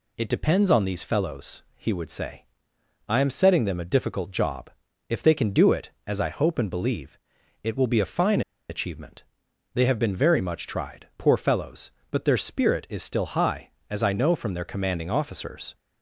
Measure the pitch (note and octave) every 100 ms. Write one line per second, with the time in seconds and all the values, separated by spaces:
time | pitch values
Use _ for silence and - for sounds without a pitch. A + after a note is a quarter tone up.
0 | _ - A2+ - - F#3 G3 B2+ F#2+ F2+
1 | - G#2+ F2+ C#2 - - _ _ - F2+
2 | E2 - D2+ - _ _ _ _ _ _
3 | - A#2 C#3 - F#3+ F3+ G#2 F2+ F2 C3+
4 | A2+ G2 F2+ F#2+ D#2+ C2+ - _ _ _
5 | _ A2+ D#3+ D#3 A2 G2+ F#3+ F2 - _
6 | - F#2+ E2 - D#3 E3 G#2 F2+ A2 F#2+
7 | C#2 _ _ _ _ _ A2+ A#2+ B2 A2+
8 | F#2+ - F#3+ G3+ G2+ _ - - F2+ D2+
9 | D2 - _ _ _ _ _ B2 B2+ A#2
10 | A2 F#2 D3+ D3+ F#2 E2+ - F2+ C#2 -
11 | - - D3+ B2 - A2 D2+ - - _
12 | _ C#3 - B2 - - B3+ E2+ - G2+
13 | - A2+ F2+ D#3+ D#3+ D2 - _ _ G#2+
14 | G#2 G2 C#3+ E3+ G#2+ F2 F2 G2 F#2+ F2
15 | E2 A#2+ D3 F#2 - B1+ - - _ _